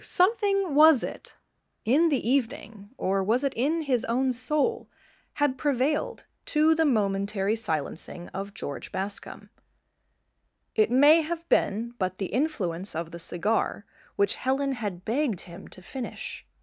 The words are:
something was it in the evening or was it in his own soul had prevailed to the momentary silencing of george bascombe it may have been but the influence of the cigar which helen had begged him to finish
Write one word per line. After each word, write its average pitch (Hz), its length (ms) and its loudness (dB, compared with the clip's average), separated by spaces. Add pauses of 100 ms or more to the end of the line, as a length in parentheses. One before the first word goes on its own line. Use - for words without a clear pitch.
something 392 720 2
was 294 300 6
it - 340 -8 (480)
in 311 240 4
the 277 180 0
evening 220 720 -2
or 190 260 0
was 233 200 2
it 277 120 0
in 311 280 0
his 262 240 0
own 254 280 0
soul - 560 0 (460)
had 269 220 0
prevailed 262 680 0 (220)
to 311 280 4
the 320 100 2
momentary 196 720 0
silencing 160 760 -4
of 202 240 -6
george - 380 -6
bascombe - 580 -6 (1300)
it 214 160 2
may 285 300 6
have 320 280 -6
been 208 500 0
but 185 200 -2
the 190 80 -2
influence 196 680 -2
of 165 160 -4
the 175 80 -8
cigar 185 680 -2 (300)
which 202 220 2
helen 269 360 0
had 208 320 -4
begged 247 360 0
him - 280 -10
to - 140 -14
finish - 640 -8 (160)